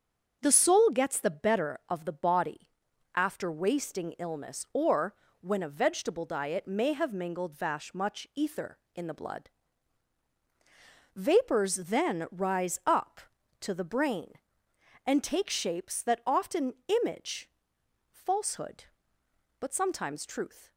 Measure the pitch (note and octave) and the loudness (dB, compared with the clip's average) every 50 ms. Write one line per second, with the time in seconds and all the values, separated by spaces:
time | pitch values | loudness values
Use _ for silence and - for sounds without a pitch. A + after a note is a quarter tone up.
0 | _ _ _ _ _ _ _ _ A#3+ C#4+ C4 - - E4+ F4+ G#4 A#4 G#4+ B3 B3 | _ _ _ _ _ _ _ _ 2 4 6 6 6 8 8 8 8 6 6 4
1 | C4 C4+ - - - G#3 D3+ D3 - G#3+ A3+ G3 D#3+ D3 - - _ - F3 D#3 | 0 2 0 0 -2 -2 -2 2 2 2 2 2 0 -4 -4 -8 _ -6 -6 -4
2 | D#3+ F3+ D3+ - - F3 F3 F3+ E3+ D#3 - - _ _ _ _ _ _ _ _ | -4 -8 -6 0 2 4 4 4 2 0 -6 -12 _ _ _ _ _ _ _ _
3 | _ _ - F3+ F#3 G3 - - G3 F3 D#3 D3+ F3+ G3 C#4 C#4+ - - - G3 | _ _ 0 2 2 2 0 -2 -4 -4 -2 2 2 2 2 2 -2 -4 -6 -6
4 | E3+ E3+ - - F3 E3+ D#3+ D3 C3 B2+ C3+ - - _ _ C#4 D#4 E4 - - | -6 -6 -6 -6 -6 -6 -6 -8 -8 -10 -10 -12 -12 _ _ 2 4 4 4 4
5 | D#3+ G3+ _ _ _ _ _ _ - F3+ G#3 G3 F3+ C#3+ C#3+ D3+ A#3+ D#4+ F4 - | 2 -2 _ _ _ _ _ _ -4 -4 -2 -2 -2 -6 -2 2 2 2 2 0
6 | - A#3 E3 E3+ E3 D#3 E3+ C#3+ C#3+ D3 D#3+ G3 - - F#3+ G3+ A#3 D4 D#4 C4+ | -6 -6 -6 -6 -8 -6 -4 -4 -4 -2 -4 -4 -4 -4 -2 0 0 0 0 0
7 | E4 C#4 G#3 F#3 F3 F3 E3+ E3+ F3+ F3 D3 - F#3+ D#3+ D3 D3 - - - F3+ | -2 -4 -4 -6 -6 -6 -4 -6 -6 -8 -6 -6 -4 -4 -4 -6 -8 -12 -6 -4
8 | F#3+ G#3 _ - - _ _ C#4 D4+ D4 - - D3 - - _ _ _ _ - | -4 -4 _ -6 -16 _ _ -4 -4 -2 -2 -8 -8 -8 -12 _ _ _ _ -8
9 | F3 D#3+ D3+ - - - - - _ - _ _ _ _ _ _ _ _ _ _ | -8 -8 -8 -8 -8 -8 -8 -10 _ -16 _ _ _ _ _ _ _ _ _ _
10 | _ _ _ _ _ _ _ _ _ _ _ _ _ _ _ _ - - - _ | _ _ _ _ _ _ _ _ _ _ _ _ _ _ _ _ -20 -20 -20 _
11 | _ _ _ F#3+ F#3 C4 F4 A#4 C5+ - C#4+ G#3+ G3 F#3+ E3+ F#3 F3 D#3+ G#3+ C4+ | _ _ _ -4 2 4 4 4 4 4 2 2 2 0 -2 -6 -2 0 0 2
12 | F4+ E4+ G#3 E3 E3 - - F3 G3 F#3+ F#3+ F#3 F#3 F3+ - - _ D4 E4 A#3 | 2 2 0 -2 -6 -8 -6 -4 -2 0 0 0 0 -2 -4 -2 _ 2 2 2
13 | - - _ - - _ _ _ _ _ _ _ - - F#3+ E3 F#3 D#3+ - C4 | 2 -4 _ -20 -20 _ _ _ _ _ _ _ -8 -6 -6 -6 -6 -4 -2 0
14 | D4+ C#4+ A3 E3+ - - - - _ _ _ _ _ _ _ _ _ _ - - | 0 0 0 -4 -8 -12 -20 -20 _ _ _ _ _ _ _ _ _ _ -20 -8
15 | _ - C#4 D4 - - C#4+ F4+ G4+ - - - - G3 E3+ F3 - - - - | _ 2 2 2 2 0 -2 -2 -2 -2 -4 -4 -2 -2 -4 -4 -6 -6 -8 -4
16 | - A#3+ A#3 - _ C4 C#4 F4 G4+ - - F4+ C#4 B3+ - _ _ - G4+ A#4+ | 0 0 0 0 _ 0 2 2 0 0 -2 -2 -2 -2 -4 _ _ 0 2 2
17 | A#4+ F#3+ D#3+ - _ - - - - _ _ _ _ _ _ _ _ _ _ _ | 2 0 -2 -6 _ -10 -10 -10 -12 _ _ _ _ _ _ _ _ _ _ _
18 | _ _ _ - - - F#4+ G#4 G#4 - - - - - - - - _ _ _ | _ _ _ -8 -2 0 0 0 0 -4 -6 -6 -10 -10 -12 -18 -20 _ _ _
19 | _ _ _ _ _ _ _ _ _ _ _ _ - C#4 - - F#4+ F#4+ E4 - | _ _ _ _ _ _ _ _ _ _ _ _ -8 -6 -2 -2 -2 -2 -2 -2
20 | F#3 C#3+ D3 D3+ - - - - F#3+ - - - - _ _ | -4 -6 -6 -8 -10 -8 -6 -6 -6 -6 -8 -20 -20 _ _